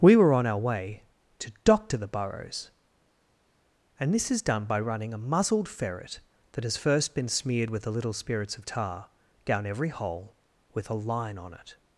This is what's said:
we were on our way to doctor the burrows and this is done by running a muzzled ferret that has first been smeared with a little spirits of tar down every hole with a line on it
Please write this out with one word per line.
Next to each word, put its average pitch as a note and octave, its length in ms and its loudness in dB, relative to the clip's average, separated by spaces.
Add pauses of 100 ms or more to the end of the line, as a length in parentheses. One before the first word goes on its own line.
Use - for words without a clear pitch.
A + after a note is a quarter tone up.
we G3 140 12
were F3+ 180 8
on B2 140 4
our G#2+ 100 0
way G#2 460 -4 (340)
to - 140 -12 (120)
doctor G#3+ 320 4
the G#2 120 -6
burrows - 640 -8 (1300)
and C#3+ 140 0
this A3+ 180 0
is A#3 100 0
done A2 220 0
by G#2+ 160 0
running A2 340 -4
a G#2+ 40 -8
muzzled F3 500 0
ferret - 540 -8 (320)
that A#2 100 -4
has A2+ 140 -4
first D3 360 2
been B2+ 140 -4
smeared A#2 420 -2
with A2 160 -4
a A#2 40 -2
little A2+ 240 -4
spirits G#2 420 -6
of G#2+ 100 -18
tar F#2 460 -8 (360)
down G#2 200 0
every A#2+ 240 -4
hole F#2+ 460 -8 (360)
with A2 200 -6
a G#2+ 140 -4
line A2+ 340 -6
on F2 140 -14
it - 220 -20 (220)